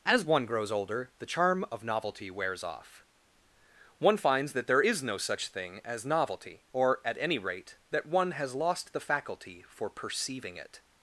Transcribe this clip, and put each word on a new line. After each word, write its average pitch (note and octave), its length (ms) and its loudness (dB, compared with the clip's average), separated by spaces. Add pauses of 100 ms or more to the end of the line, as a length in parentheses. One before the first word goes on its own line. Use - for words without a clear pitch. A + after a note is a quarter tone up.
As G#3 200 6
one D3+ 220 4
grows A2 240 -2
older, G#2+ 480 -2
the A#2 80 -10
charm F#3 440 2
of A2+ 120 -8
novelty A2 480 -4
wears F#2 320 -4
off. - 420 -10 (960)
One G3+ 180 6
finds C#3 360 2
that B2 120 -2
there C3 160 6
is F#3 240 2
no A2 140 -2
such - 320 -4
thing F#2 340 -10
as A#2 220 -8
novelty C3 680 -2
or, C3 320 4
at A2+ 140 -2
any D#3 180 0
rate, F#2 420 -6 (120)
that D3 160 -2
one F3+ 260 2
has C3+ 220 -4
lost E3+ 380 -2
the D3 80 -4
faculty F#2+ 680 -6
for G#2 220 -6
perceiving A2 680 -8
it. - 260 -16 (200)